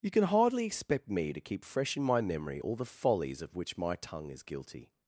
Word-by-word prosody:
'You 205 - 0
can 215 +2 +6
hardly 230 +5 +5
expect 145 - -1
me 85 -7 0
to - - -8
keep - - -7
fresh 135 +1 -1
in 145 - -2
my 125 -3 +4
memory 75 -8 -3
all 110 +10 -3
the 125 - -3
follies 65 - +1
of 90 - -11
which 90 - -5
my 85 -1 -1
tongue 75 -3 -9
is 65 - -11
guilty. 70 - -11
105 Hz, 235 wpm, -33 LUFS, -, -, can